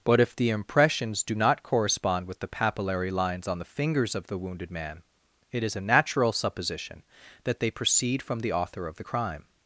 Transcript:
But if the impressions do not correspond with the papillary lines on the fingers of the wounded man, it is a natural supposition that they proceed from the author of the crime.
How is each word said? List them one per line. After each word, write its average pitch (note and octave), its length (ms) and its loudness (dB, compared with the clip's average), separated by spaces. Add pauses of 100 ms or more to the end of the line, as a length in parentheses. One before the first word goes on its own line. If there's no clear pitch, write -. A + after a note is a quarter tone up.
But A#2 160 6
if A#2+ 160 4
the A#2+ 140 2
impressions A2+ 720 0
do A2+ 140 -2
not A2 280 2
correspond G2+ 640 0
with F#2 120 -10
the A#2 80 -6
papillary F#2+ 640 -2
lines F#2 360 -2
on F2+ 120 -2
the E2+ 60 -8
fingers C#3+ 500 -2
of F#2+ 120 -6
the G2+ 100 -6
wounded F2 340 -8
man, D#2+ 320 -8 (480)
it A#2+ 120 -2
is A2 120 -4
a G2+ 60 -6
natural A#2+ 500 4
supposition - 720 -4 (400)
that B2 160 -2
they A2+ 100 0
proceed B2 540 2
from A#2+ 160 -4
the A2 120 -2
author F2 360 -2
of D#2 100 -8
the - 80 -14
crime. F#2 460 -4 (200)